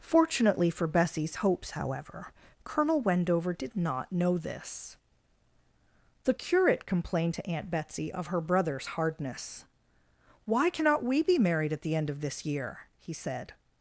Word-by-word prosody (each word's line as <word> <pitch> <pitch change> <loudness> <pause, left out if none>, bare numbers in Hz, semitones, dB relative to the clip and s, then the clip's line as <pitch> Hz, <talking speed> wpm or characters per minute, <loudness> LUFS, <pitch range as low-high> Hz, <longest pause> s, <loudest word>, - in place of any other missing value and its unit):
Fortunately 240 - +4
for 170 0 -1
Bessie's 160 -1 +1
hopes, 190 -4 0
however, - - -7 0.3
Colonel 305 +1 +2
Wendover 180 -5 +2
did 130 -6 -8
not 160 -8 -2
know 180 0 +2
this. 165 - -9 1.3
The 260 - +4
Curate 360 +8 +3
complained 170 -2 0
to - - -8
Aunt 170 +1 -4
Betsy 155 -1 -4
of 180 -3 -7
her 175 -1 0
brother's 160 -5 0
hardness. 160 -5 -5 0.8
'Why 240 +11 +3
cannot 305 -4 +3
we 265 +5 +3
be 360 +2 +4
married 160 - +3
at 155 -1 -4
the 160 -1 -2
end 155 -1 0
of 145 -1 -5
this 145 +1 -5
year?' 145 -4 -5
he - - -9
said. - - -7
175 Hz, 150 wpm, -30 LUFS, 155-215 Hz, 1.3 s, Fortunately